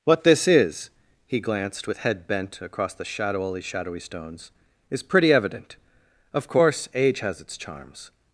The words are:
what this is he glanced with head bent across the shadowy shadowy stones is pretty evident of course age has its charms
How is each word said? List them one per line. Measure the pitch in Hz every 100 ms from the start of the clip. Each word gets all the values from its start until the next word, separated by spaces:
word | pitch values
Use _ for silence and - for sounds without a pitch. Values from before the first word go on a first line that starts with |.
what | - 160
this | 170 151 -
is | 165 90 - - _ _ _ _
he | 123
glanced | 113 104 98 - -
with | 104
head | 123 98 87
bent | 101 92 -
across | 90 - 95
the | -
shadowy | 90 - 104 98 95 92
shadowy | - 95 87 87
stones | - 87 80 82 - _ _ _ _
is | 135
pretty | - 190 165
evident | 139 98 87 - - _ _ _ _ _
of | 147 -
course | 170 160 135 -
age | 123 135 127
has | 107 87
its | - -
charms | - 73 69 - - _ _